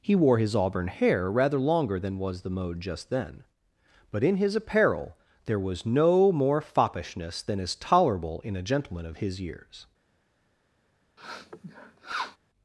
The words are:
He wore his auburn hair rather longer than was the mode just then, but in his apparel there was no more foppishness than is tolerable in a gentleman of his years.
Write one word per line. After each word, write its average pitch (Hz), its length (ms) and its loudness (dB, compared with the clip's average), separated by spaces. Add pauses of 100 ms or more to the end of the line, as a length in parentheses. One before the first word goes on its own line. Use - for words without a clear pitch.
He 202 120 4
wore 135 240 6
his 110 160 0
auburn 95 320 0
hair 101 440 0
rather 135 280 0
longer 131 400 0
than 95 180 -4
was 95 240 -4
the 95 80 -8
mode 90 320 -4
just 90 300 -8
then, 113 320 -6 (640)
but 107 140 0
in 190 140 4
his 202 180 0
apparel 185 600 2 (280)
there 107 160 -2
was 95 260 -4
no 170 460 4
more 143 300 2
foppishness 87 800 -2
than 101 180 -4
is 90 160 -6
tolerable 95 640 2
in 104 160 -8
a 90 60 -6
gentleman 98 420 -4
of 82 140 -12
his 95 240 -6
years. - 460 -12 (2750)